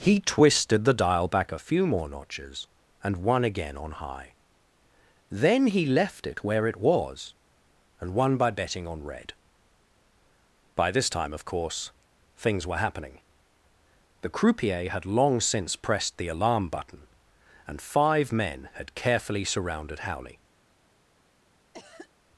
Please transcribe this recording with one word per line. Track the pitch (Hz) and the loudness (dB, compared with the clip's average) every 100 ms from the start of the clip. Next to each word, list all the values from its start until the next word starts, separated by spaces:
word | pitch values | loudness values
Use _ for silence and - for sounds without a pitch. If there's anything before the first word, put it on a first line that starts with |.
He | - 208 | 6 4
twisted | - - 147 - - 110 | 2 6 6 6 2 4
the | 113 | 4
dial | 117 90 90 87 | 4 2 2 2
back | 98 90 | 0 0
a | 80 | -6
few | - 165 | -2 0
more | 185 95 73 | 2 0 -4
notches | 69 69 - 69 67 - _ _ _ | -10 -12 -14 -12 -14 -16 _ _ _
and | 98 92 | -4 0
won | 95 127 | 2 2
again | 120 95 76 69 | 2 -2 -8 -8
on | 78 | -10
High. | 76 73 67 65 _ _ _ _ _ _ _ _ _ _ | -8 -10 -10 -16 _ _ _ _ _ _ _ _ _ _
Then | 98 151 254 262 | 2 4 6 4
he | 196 | 4
left | 151 131 196 - | 4 2 2 -4
it | 71 - | -10 -6
where | 101 107 | 0 0
it | 113 - | 0 2
was | 131 170 69 67 - _ _ _ _ _ _ _ | 2 2 -2 -10 -16 _ _ _ _ _ _ _
and | 90 | -4
won | 98 131 | 0 0
by | 131 120 | 2 0
betting | 98 90 92 85 | 0 -6 -6 -8
on | 80 | -10
Red. | 73 64 58 - _ _ _ _ _ _ _ _ _ _ _ _ _ | -10 -12 -16 -20 _ _ _ _ _ _ _ _ _ _ _ _ _
By | - 85 | 0 2
this | 110 - | 2 0
time, | 90 76 | -2 -4
of | 73 | -6
course, | - 90 82 - - _ _ _ _ | -6 -4 -4 -6 -10 _ _ _ _
things | _ 117 98 | _ 0 0
were | 85 85 | -4 -2
happening. | 104 - 71 - _ _ _ _ _ _ _ _ _ _ | -4 -4 -14 -18 _ _ _ _ _ _ _ _ _ _
The | - | -8
croupier | - 220 233 107 87 90 | 2 4 4 0 -2 -4
had | 95 | -4
long | 92 110 143 120 | 0 2 4 4
since | - 113 85 | 2 0 -2
pressed | - - 101 - - | -6 -2 -2 -2 -6
the | 85 | -6
alarm | 80 110 117 87 | 0 2 2 -2
button, | 82 - 73 73 _ _ _ _ - - | -6 -10 -20 -20 _ _ _ _ -20 -14
and | 73 | -12
five | - 143 151 156 139 | -2 2 4 2 2
men | 113 95 67 - | 0 -2 -6 -14
had | - - | -14 -14
carefully | - 123 117 - 101 | -4 0 0 0 -4
surrounded | 95 - 87 78 76 76 | -2 -4 -4 -6 -8 -10
Howley. | - 71 64 - _ _ _ _ _ _ _ _ _ _ _ _ _ - 698 659 - _ _ | -8 -8 -10 -20 _ _ _ _ _ _ _ _ _ _ _ _ _ -20 -20 -20 -20 _ _